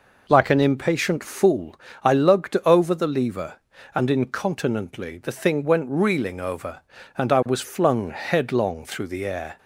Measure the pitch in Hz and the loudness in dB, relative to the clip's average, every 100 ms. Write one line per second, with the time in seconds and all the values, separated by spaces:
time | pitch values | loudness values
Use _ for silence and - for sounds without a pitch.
0 | _ _ _ 143 - 139 139 135 - 170 | _ _ _ 4 6 2 2 2 -2 -2
1 | - 165 - - 196 123 80 - - - | -2 -4 -6 2 2 2 -6 -16 -20 -2
2 | 127 139 151 190 - 170 165 175 170 170 | 2 4 6 4 2 -2 4 4 4 -2
3 | 165 139 123 92 80 - _ - - 139 | -2 -2 -2 -4 -10 -14 _ -20 -8 -4
4 | 127 135 123 - 196 160 131 110 92 - | 0 0 -2 -4 -6 -4 -2 -4 -6 -10
5 | 87 85 - 131 180 151 143 165 127 143 | -12 -10 -12 -2 0 0 0 0 0 0
6 | 208 170 101 90 92 90 90 - _ - | 0 0 -2 -4 -6 -6 -10 -14 _ -20
7 | - - 127 135 123 127 - - 165 120 | -12 -4 2 2 2 -4 -4 0 2 2
8 | 92 - - 170 123 123 101 80 80 - | -2 -8 -2 -2 0 0 -2 -4 -12 -10
9 | 92 92 98 90 80 - | -8 -6 -6 -8 -10 -14